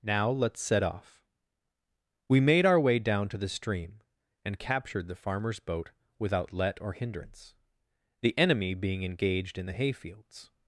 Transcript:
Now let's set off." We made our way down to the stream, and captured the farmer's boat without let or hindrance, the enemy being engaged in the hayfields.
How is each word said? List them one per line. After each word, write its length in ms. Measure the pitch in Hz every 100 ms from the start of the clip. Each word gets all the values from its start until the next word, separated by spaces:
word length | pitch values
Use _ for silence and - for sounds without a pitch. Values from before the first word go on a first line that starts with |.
Now 260 | 110 104 107
let's 300 | 135 117 -
set 240 | - 104
off." 400 | 92 98 - _ _ _ _ _ _ _ _ _ _ _ _
We 120 | 131
made 260 | 135 165
our 140 | 185 175
way 200 | 135 120
down 300 | 110 104 101
to 80 | 101
the 120 | 98
stream, 520 | - - 95 85 107 _ _ _ _
and 140 | 104 98
captured 500 | - 131 - 101 87
the 80 |
farmer's 440 | 90 - 98 113 107
boat 320 | - 82 82 _ _ _
without 360 | 104 95 -
let 280 | 90 92 -
or 120 | 107
hindrance, 640 | - 120 104 - - - _ _ _ _ _ _ _
the 160 | 120 -
enemy 360 | 180 123 92
being 300 | 92 98 95
engaged 540 | 92 90 98 92 95 -
in 100 |
the 80 | 90
hayfields. 760 | 92 139 127 90 104 _ - - _